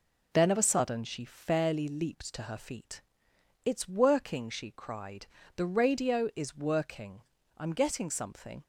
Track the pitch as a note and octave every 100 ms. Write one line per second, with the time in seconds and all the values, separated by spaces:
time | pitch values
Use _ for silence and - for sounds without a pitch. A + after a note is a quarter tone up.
0 | _ _ _ D#3+ E3+ G3 G#3+ F3+ B2 A#2
1 | A2+ - A#2+ - - E3 E3 D#3 D3 D3
2 | E3 - - - A2 G#2+ - A#2+ - -
3 | _ _ _ _ _ _ - A#3 - F#3
4 | C4 C#4+ - D3 A2+ - A2 - - G#2+
5 | G2 G2+ - - - - F3+ F#3+ B3 C4+
6 | B3+ A#3+ A#3 - C#3+ D3 D3 D#3 - -
7 | G2+ G2 _ _ _ - D#3+ D#3+ D4 -
8 | F3+ - G2 - A2 B2+